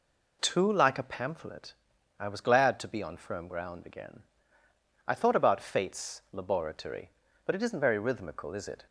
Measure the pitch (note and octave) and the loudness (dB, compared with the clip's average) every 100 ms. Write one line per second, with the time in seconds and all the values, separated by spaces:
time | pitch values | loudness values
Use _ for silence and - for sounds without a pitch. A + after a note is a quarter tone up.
0 | _ _ _ _ - F3 G3 G3 C3+ - | _ _ _ _ -2 2 2 6 4 4
1 | B2+ - B2+ D#3+ - F2 - - _ _ | -8 -6 -6 -8 -14 -14 -18 -20 _ _
2 | _ _ G2+ G2+ - B2 C3+ - F#2+ A2 | _ _ -8 -4 6 6 6 2 -6 -6
3 | E2+ E2+ - F#2+ F2 F2 F2+ F2 - - | -6 -10 -8 -8 -6 -8 -8 -10 -14 -14
4 | - - _ _ _ _ _ _ _ _ | -14 -18 _ _ _ _ _ _ _ _
5 | - A#2+ A#3 A3+ B2 G2+ - A#2 F#2 - | -4 2 4 6 6 4 0 -2 -2 -6
6 | - - _ F#2+ F#2 F#2+ D#2 - D#2+ G#1+ | -12 -14 _ -12 -2 0 0 -6 -8 -8
7 | - _ _ _ - F#3+ A#3 F#3+ C3+ G#2+ | -10 _ _ _ -4 -2 -2 2 2 2
8 | A2+ A2+ F2 - D2+ G2 E2+ - - | 0 -2 -6 -10 -8 -8 -8 -12 -14